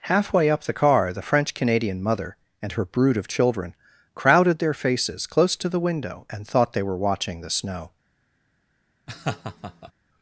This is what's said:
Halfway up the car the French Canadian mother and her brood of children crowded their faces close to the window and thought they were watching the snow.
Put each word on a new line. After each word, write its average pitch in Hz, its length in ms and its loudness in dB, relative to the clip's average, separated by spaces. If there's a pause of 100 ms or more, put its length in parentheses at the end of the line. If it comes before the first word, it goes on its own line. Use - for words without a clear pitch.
Halfway 180 440 2
up 151 140 0
the - 100 -4
car 113 400 4
the 98 80 -6
French 147 320 0
Canadian 113 480 0
mother 98 360 -2 (240)
and 104 100 -6
her 107 140 -2
brood 123 320 2
of 95 100 -6
children 113 480 -2 (400)
crowded 165 440 4
their 160 140 -2
faces - 540 -4
close 175 280 2
to - 140 -4
the 180 100 -2
window 156 500 -6
and 104 180 -10
thought 123 260 2
they 101 100 -2
were 95 140 -4
watching 95 440 -4
the 82 80 -12
snow. 90 420 -6 (2250)